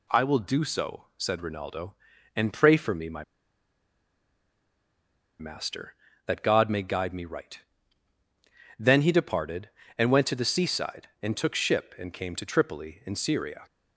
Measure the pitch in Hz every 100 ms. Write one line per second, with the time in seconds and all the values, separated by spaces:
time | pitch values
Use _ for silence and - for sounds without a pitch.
0 | _ 117 135 139 92 139 151 - 78 -
1 | _ _ - 87 85 78 73 76 90 _
2 | _ _ _ - 110 - 151 156 - 85
3 | 82 80 78 _ _ _ _ _ _ _
4 | _ _ _ _ _ _ _ _ _ _
5 | _ _ _ _ 78 73 - - - _
6 | _ _ - - 110 110 110 104 95 95
7 | 92 90 87 76 - - _ _ _ _
8 | _ _ _ _ _ _ - - 110 139
9 | 151 170 - 85 78 85 101 _ - -
10 | 117 135 131 127 120 - 156 - 76 -
11 | - _ 107 110 113 - - 87 - -
12 | 92 - 92 87 101 - 151 73 78 -
13 | - 101 - 147 73 - - _ _